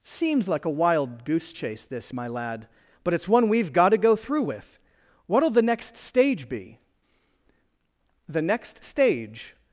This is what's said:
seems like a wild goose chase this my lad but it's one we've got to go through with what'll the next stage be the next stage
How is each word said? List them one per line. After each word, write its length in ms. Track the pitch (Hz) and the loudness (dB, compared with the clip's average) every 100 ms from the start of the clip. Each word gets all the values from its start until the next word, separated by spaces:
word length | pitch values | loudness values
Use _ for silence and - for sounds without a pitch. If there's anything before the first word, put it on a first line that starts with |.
seems 440 | - - 330 294 190 | -12 -2 0 2 0
like 180 | 156 | -2
a 40 | 170 | -2
wild 560 | 147 170 165 135 120 | 0 2 2 0 -8
goose 260 | 123 165 - | -4 -4 -4
chase 340 | - 123 110 | -8 -8 -8
this 300 | - 123 - | -10 -10 -8
my 160 | 127 120 | -8 -6
lad 400 | 120 117 113 110 _ _ _ | -6 -6 -8 -12 _ _ _
but 120 | 180 | -2
it's 140 | 170 - | -2 2
one 200 | 233 220 | 4 4
we've 240 | 226 180 | 2 2
got 160 | 135 185 | 4 4
to 80 | 208 | 6
go 160 | 220 | 4
through 300 | 214 - 302 | 2 0 -2
with 340 | 185 107 - _ _ _ _ _ - | -2 -6 -12 _ _ _ _ _ -2
what'll 240 | 214 320 | 0 4
the 120 | 233 | 2
next 340 | 226 233 - - | 2 -2 -6 -14
stage 520 | - 254 277 208 117 | -2 2 2 0 -6
be 300 | 117 92 117 _ _ _ _ _ _ _ _ _ _ _ _ _ _ - | -10 -10 -20 _ _ _ _ _ _ _ _ _ _ _ _ _ _ -8
the 140 | 156 | -4
next 420 | 165 226 - - | -2 -4 -6 -16
stage 720 | - - 262 135 110 113 - _ _ | -8 0 2 0 -6 -16 -20 _ _